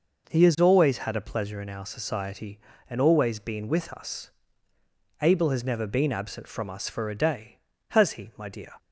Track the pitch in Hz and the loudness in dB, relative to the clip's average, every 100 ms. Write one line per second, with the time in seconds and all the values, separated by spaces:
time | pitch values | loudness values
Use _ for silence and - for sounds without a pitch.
0 | _ _ _ 160 175 156 175 196 151 123 | _ _ _ 6 6 6 6 8 6 2
1 | - 107 - 117 104 104 101 98 95 - | -4 -4 -4 -4 -4 -6 -10 -10 -12 -10
2 | - 104 98 98 104 104 _ - _ 120 | -6 -6 -6 -8 -12 -14 _ -20 _ 2
3 | 143 165 120 107 - 107 107 165 - - | 4 4 2 -2 -6 -6 -4 -4 -4 -14
4 | - - - _ _ _ _ _ _ _ | -12 -14 -14 _ _ _ _ _ _ _
5 | _ _ 156 180 160 131 123 113 107 123 | _ _ 2 4 2 0 -2 -4 -2 0
6 | 147 101 101 - - - 101 95 - - | 0 -2 -6 -12 -12 -8 -8 -8 -8 -6
7 | 110 104 160 120 110 _ _ _ _ 220 | -6 0 -2 -2 -12 _ _ _ _ 2
8 | 208 - 107 - 104 104 - - _ | 2 0 -14 -12 -12 -12 -16 -18 _